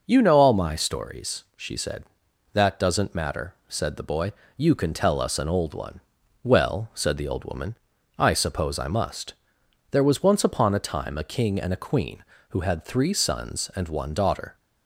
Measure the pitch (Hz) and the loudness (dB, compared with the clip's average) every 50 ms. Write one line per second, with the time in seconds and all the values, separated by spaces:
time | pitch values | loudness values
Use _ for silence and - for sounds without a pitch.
0 | _ - 226 269 240 185 151 143 139 135 113 98 87 78 78 78 - - - 64 | _ 4 4 6 6 8 8 8 8 8 6 4 0 -2 -2 -4 -4 -4 -4 -6
1 | 53 57 - 57 - - - - _ _ _ _ - - 57 - - - - - | -8 -10 -12 -12 -10 -10 -10 -10 _ _ _ _ -10 -8 -8 -6 -6 -8 -8 -10
2 | - _ _ _ _ _ _ _ _ _ _ 104 101 98 - _ 98 92 85 107 | -14 _ _ _ _ _ _ _ _ _ _ 4 4 4 2 _ 0 2 2 0
3 | 101 - - 85 78 71 - - - 90 _ _ _ _ - - 80 76 71 - | -2 -2 -2 -4 -4 -4 -4 -6 -10 -12 _ _ _ _ -6 -4 -4 -4 -4 -8
4 | - - 76 80 85 104 - _ _ _ _ - 139 165 143 - 95 80 78 - | -6 -4 -2 -2 -2 -4 -6 _ _ _ _ 0 2 2 2 2 0 -4 -2 2
5 | - 92 76 67 62 - - - 69 78 87 92 85 78 - - 50 50 - - | 2 2 2 2 -2 -2 -2 -4 -2 0 0 0 -2 -2 -6 -10 -10 -12 -12 -18
6 | _ _ _ _ _ _ _ _ - 123 123 90 67 58 - 95 113 - _ - | _ _ _ _ _ _ _ _ 2 4 4 6 4 2 -2 -6 -8 -10 _ -2
7 | - - 76 71 73 69 64 64 - - - 64 69 98 117 _ _ _ _ _ | -2 -2 0 -2 -4 -4 -6 -6 -6 -8 -8 -6 -6 -8 -8 _ _ _ _ _
8 | _ _ _ - 143 123 82 - - 85 - - 80 71 76 73 65 71 95 113 | _ _ _ 0 2 2 2 2 -2 -2 -2 -2 -4 -2 -4 -6 -4 -2 -2 -2
9 | 90 - - - - - - _ _ _ _ _ _ _ _ _ _ _ - 139 | -2 -4 -8 -14 -14 -14 -16 _ _ _ _ _ _ _ _ _ _ _ 0 4
10 | 139 147 139 - - 190 208 196 - 190 - - 120 101 98 101 - - - 76 | 4 4 2 4 4 2 4 4 2 0 2 2 2 4 2 0 -2 -4 -6 -4
11 | - - 71 76 78 - - - 120 104 98 98 - 92 92 - - - - 131 | -4 -4 -6 -6 -8 -6 -2 -2 0 0 0 -2 -2 -4 -4 -4 -4 -2 -2 -2
12 | 78 55 - - - _ _ _ _ _ - 98 82 95 87 80 - - - 123 | -2 -2 -8 -16 -20 _ _ _ _ _ -4 -2 0 0 -2 -2 -4 -4 -2 0
13 | 135 175 202 - - - 71 58 58 - - - - - - 95 90 80 78 76 | 0 0 0 -2 0 -2 -2 -4 -6 -8 -8 -8 -8 -6 -6 -6 -6 -4 -4 -4
14 | 67 73 80 101 98 92 78 - - - - _ _ _ _ _ _ | -4 -4 -2 0 2 2 0 0 -6 -14 -16 _ _ _ _ _ _